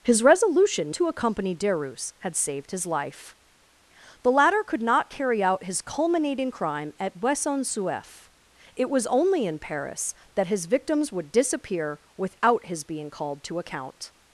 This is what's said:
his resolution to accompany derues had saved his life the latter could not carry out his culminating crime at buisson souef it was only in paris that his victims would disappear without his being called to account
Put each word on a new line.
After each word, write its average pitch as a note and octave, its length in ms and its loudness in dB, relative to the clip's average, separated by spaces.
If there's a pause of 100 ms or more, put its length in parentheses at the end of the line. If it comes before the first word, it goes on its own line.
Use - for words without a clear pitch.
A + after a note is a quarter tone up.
his A3+ 200 4
resolution D#4 720 6
to E4+ 160 0
accompany G3 460 -2
derues D3+ 640 -2
had F3 180 -6
saved C#3+ 340 -4
his F3+ 160 -6
life C#3+ 500 -6 (880)
the B3 80 6
latter E4 320 6
could A#3+ 200 -4
not A#3+ 280 2
carry A#3+ 320 0
out F#3+ 220 2
his F#3 160 -4
culminating C#4+ 720 0
crime D3+ 480 -4
at F#3+ 200 -6
buisson C#4 420 0
souef - 680 -6 (460)
it B3+ 120 0
was C4+ 180 2
only D#4+ 400 2
in D#3 120 -4
paris - 560 -8 (200)
that F#3+ 120 0
his F3+ 200 -2
victims D4 460 0
would E3 180 -6
disappear F3 720 -2 (160)
without A3 500 0
his E3 180 -8
being D3+ 260 -8
called D3 320 -8
to E3 160 -8
account - 540 -12 (220)